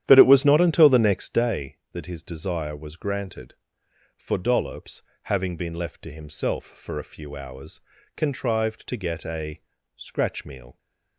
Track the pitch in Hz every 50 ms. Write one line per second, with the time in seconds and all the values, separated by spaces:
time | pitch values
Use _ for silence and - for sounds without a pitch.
0 | _ - 135 131 123 123 139 131 - 143 143 151 180 170 - - 160 147 131 120
1 | 110 104 98 - - - - 113 120 120 101 76 69 65 - _ _ _ - 87
2 | 80 - 90 78 - - 85 78 76 95 87 82 78 76 76 73 78 76 78 -
3 | - 101 98 101 101 92 - - 62 64 - _ _ _ _ _ _ _ _ _
4 | _ _ _ _ - - 110 92 90 123 123 113 80 67 67 76 - - - -
5 | _ _ _ _ _ - 107 95 92 92 87 80 87 85 82 85 87 85 - _
6 | - 80 73 78 78 73 - - - 123 90 65 - - - - - - 80 76
7 | 71 - - - 76 73 71 71 67 65 65 67 71 80 - - _ _ _ _
8 | _ _ _ - 156 147 135 - - 123 113 110 110 110 - _ - - - 107
9 | 90 85 82 80 - 82 82 80 78 78 76 - _ _ _ _ _ _ _ _
10 | - - _ - 127 98 - - - 80 69 64 60 62 - _ _ _ _ _
11 | _ _ _